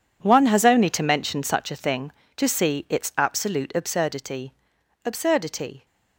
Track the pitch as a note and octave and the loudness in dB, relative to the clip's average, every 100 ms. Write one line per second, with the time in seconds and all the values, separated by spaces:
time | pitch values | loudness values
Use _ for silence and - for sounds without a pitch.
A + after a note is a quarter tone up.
0 | _ _ G3 B3+ C4+ G#3 A#3+ B3 F3+ - | _ _ 6 6 6 6 6 6 2 0
1 | D3+ D3+ - - C3+ - - D3 D3+ B2+ | 0 0 -2 -6 -2 -4 -4 -6 -4 -4
2 | C#3+ _ _ - C4+ - E3 C#3+ - - | -8 _ _ -2 -2 2 0 0 -2 -4
3 | - - C#3+ - - E3 C3+ E3+ - F3+ | -4 -4 -4 -4 -4 -4 -4 -6 -4 -4
4 | D#3 C#3 - C3+ C3 _ _ _ _ _ | -4 -6 -10 -12 -12 _ _ _ _ _
5 | A#3+ A#3 E4 D#4 D#3+ - C3 C3+ _ _ | -10 -4 0 0 -2 -8 -10 -12 _ _
6 | _ | _